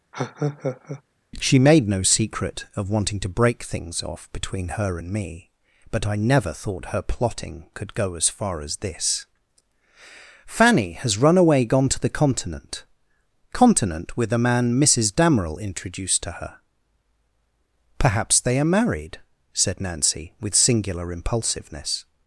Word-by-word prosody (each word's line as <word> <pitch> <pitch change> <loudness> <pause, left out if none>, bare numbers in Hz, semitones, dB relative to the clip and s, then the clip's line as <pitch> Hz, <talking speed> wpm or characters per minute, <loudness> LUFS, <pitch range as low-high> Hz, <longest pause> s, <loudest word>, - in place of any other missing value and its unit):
She 135 - +4
made 145 -4 +6
no 95 -2 -1
secret 110 +3 +1
of 100 -1 -6
wanting 105 -2 -2
to - - -5
break 120 +5 0
things 85 -2 -7
off - - -12
between 90 0 -8
her 95 -5 -4
and 85 +3 -11
me, 85 -4 -9 0.4
but 105 - -4
I 105 - -3
never 110 - +1
thought - - -9
her - - -5
plotting - - -7
could - - -12
go 95 -3 -3
as 85 0 +3
far 95 -7 -7
as 75 +4 -6
this. 415 - -2 1.2
Fanny 210 - +4
has 100 +6 -2
run 155 +9 +5
away 155 -8 +5
gone 135 +3 +2
to - - 0
the - - -2
Continent 100 - -3 0.7
Continent 115 - +2
with 120 -1 -2
a 120 - +2
man 120 +1 +1
Missus 120 -7 +5
Damerel 110 - +1
introduced 95 -2 -2
to - - -9
her.' - - -14 1.4
'Perhaps - - +4
they 125 +2 0
are 160 +5 +1
married,' 135 - -1 0.3
said - - +1
Nancy, 85 -2 -1
with 105 -3 -7
singular 95 -8 +3
impulsiveness. 115 +7 -4
105 Hz, 140 wpm, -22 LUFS, 90-130 Hz, 1.4 s, made